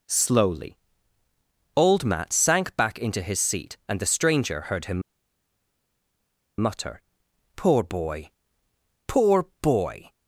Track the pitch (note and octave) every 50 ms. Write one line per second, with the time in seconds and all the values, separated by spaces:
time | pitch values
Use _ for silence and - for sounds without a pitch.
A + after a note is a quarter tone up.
0 | _ - - - - - B2+ A#2 G#2 F#2+ E2+ D2+ - - - _ _ _ _ _
1 | _ _ _ _ _ _ _ _ _ _ _ _ _ _ _ C#3+ E3 F#3 G3 G3
2 | - A2 F#2 D#2+ E2+ _ - - - - D#3+ F#3 F#3 - _ - A2+ A2 - -
3 | A#2+ A2+ F#2+ G#2 E2 G2 G2 - - - - F2+ - - - _ _ - G2+ F#2
4 | G2 - - - E3 D#3+ D#3+ C#3+ A2+ - E2 D2+ - - G2+ F2+ D#2 - F2+ F#2
5 | F2+ _ _ _ _ _ _ _ _ _ _ _ _ _ _ _ _ _ _ _
6 | _ _ _ _ _ _ _ _ _ _ _ - A2 A2 G2+ - - - A#1 -
7 | _ _ _ _ _ _ _ _ _ _ _ - - F#3+ D3+ A#2+ G2+ - F#2 F2+
8 | E2 D#2 D2+ D#2+ D2+ - _ _ _ _ _ _ _ _ _ _ _ _ _ _
9 | _ - - C4+ A3+ G3+ G3 F#3+ F3 _ _ _ - D#3 C3 G#2 F2+ D2+ A1 G1+
10 | - - _ _ _